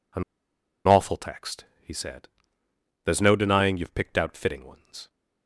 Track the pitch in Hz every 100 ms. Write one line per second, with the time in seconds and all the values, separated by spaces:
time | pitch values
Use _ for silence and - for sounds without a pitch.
0 | _ 92 92 _ _ _ _ _ 95 98
1 | - - - - - - _ _ - 80
2 | 71 65 - _ _ _ _ _ _ _
3 | - 80 101 104 101 98 98 92 87 -
4 | - - 82 - - 69 65 - _ -
5 | - _ _ _